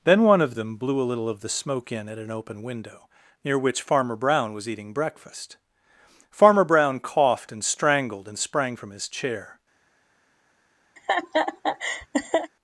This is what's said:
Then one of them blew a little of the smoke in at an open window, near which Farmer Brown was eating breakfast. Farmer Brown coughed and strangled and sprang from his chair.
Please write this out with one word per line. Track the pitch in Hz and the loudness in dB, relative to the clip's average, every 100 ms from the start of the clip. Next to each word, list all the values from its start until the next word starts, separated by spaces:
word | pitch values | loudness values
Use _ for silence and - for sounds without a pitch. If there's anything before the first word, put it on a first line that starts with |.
Then | - 196 | 6 6
one | 220 196 | 8 6
of | 147 | 4
them | 113 110 110 | -2 -8 -6
blew | 127 139 | -4 -2
a | |
little | 123 123 113 | -2 -2 -4
of | 107 | -6
the | 110 | -8
smoke | - 147 135 - | -8 -4 -6 -6
in | 117 104 | -10 -10
at | 110 | -12
an | 110 | -10
open | 110 - 104 | -10 -10 -12
window, | 117 117 101 - _ _ _ _ | -10 -10 -12 -20 _ _ _ _
near | 143 139 | -2 0
which | 131 - | 0 -2
Farmer | - 143 123 110 | 0 0 2 -2
Brown | 131 151 113 | 2 2 0
was | 107 107 | -6 -8
eating | 107 104 | -8 -8
breakfast. | 107 156 - - - - - _ _ _ _ _ _ _ | -4 -4 -8 -20 -18 -18 -20 _ _ _ _ _ _ _
Farmer | - 208 202 | 6 8 8
Brown | 165 160 147 131 | 6 4 4 -2
coughed | - - 139 110 - | -4 2 4 2 -4
and | 110 | -8
strangled | - - 151 143 127 98 98 | -6 0 2 2 -2 -10 -14
and | 104 | -10
sprang | - 151 127 117 | -4 -4 -4 -8
from | 104 | -14
his | 98 - | -14 -12
chair. | - 139 110 87 - _ _ _ _ _ _ _ _ _ _ _ _ _ - - 370 349 311 - - - - - - - - - 220 330 _ | -6 -6 -6 -10 -20 _ _ _ _ _ _ _ _ _ _ _ _ _ -14 -4 -4 0 -2 -2 -4 -6 -6 -8 -8 -6 -6 -2 -4 -4 _